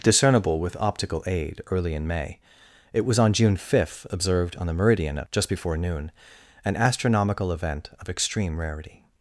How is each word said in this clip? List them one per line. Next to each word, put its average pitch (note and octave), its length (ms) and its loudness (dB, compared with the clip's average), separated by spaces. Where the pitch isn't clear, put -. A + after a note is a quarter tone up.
Discernible A2 560 4
with F2 200 -4
optical G2+ 480 -2
aid D#2+ 420 -4
early F2 240 -2
in D#2 140 -4
May, D#2+ 320 -6
it A2+ 140 0
was A#2 140 2
on A2 140 6
June G#2 220 4
fifth - 540 0
observed F2+ 460 0
on F2+ 100 -6
the E2 80 -2
meridian E2+ 460 2
at - 140 -10
Just G#2 160 0
before F2+ 260 -2
noon D#2+ 380 -4
an G2 140 -2
astronomical G#2 760 0
event D#2 380 -4
of - 100 -12
extreme F2+ 480 -4
rarity. D#2 460 -8